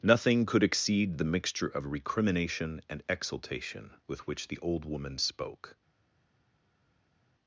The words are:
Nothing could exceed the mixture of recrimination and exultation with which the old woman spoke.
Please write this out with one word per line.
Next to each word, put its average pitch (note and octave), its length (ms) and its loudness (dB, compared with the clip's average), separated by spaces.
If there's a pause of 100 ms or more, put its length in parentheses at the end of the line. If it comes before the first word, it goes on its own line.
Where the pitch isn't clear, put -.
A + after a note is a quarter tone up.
Nothing A#2 440 6
could A#2+ 160 6
exceed G2+ 560 2
the - 40 2
mixture E2+ 440 0
of C#2+ 180 -4
recrimination E2+ 1040 -2
and D2 180 -8
exultation - 840 -6 (160)
with - 180 -8
which - 220 -6
the D2 140 -6
old D#2+ 240 -2
woman C#2 320 -6
spoke. - 580 -6 (1700)